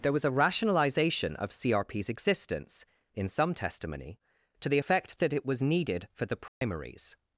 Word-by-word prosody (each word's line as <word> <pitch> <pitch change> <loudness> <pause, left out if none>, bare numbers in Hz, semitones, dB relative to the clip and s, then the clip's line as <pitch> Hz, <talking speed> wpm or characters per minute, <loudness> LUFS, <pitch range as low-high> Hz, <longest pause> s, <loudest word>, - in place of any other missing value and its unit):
There 140 - +2
was 150 +1 +1
a 145 - +3
rationalization 155 - +3
of - - -6
C 125 -3 +1
R 100 -1 +2
P's 100 -1 -4
existence, 180 - +1 0.3
in 95 - -4
some 150 - +2
testimony, 75 - -5 0.4
to - - -3
the 145 0 +4
effect 185 +6 +1
that 165 -4 +2
it 145 -2 -1
was 135 -1 -2
needed 140 - 0
for - - -4
the - - -4
primaries. - - -6
145 Hz, 180 wpm, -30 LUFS, 120-165 Hz, 0.4 s, the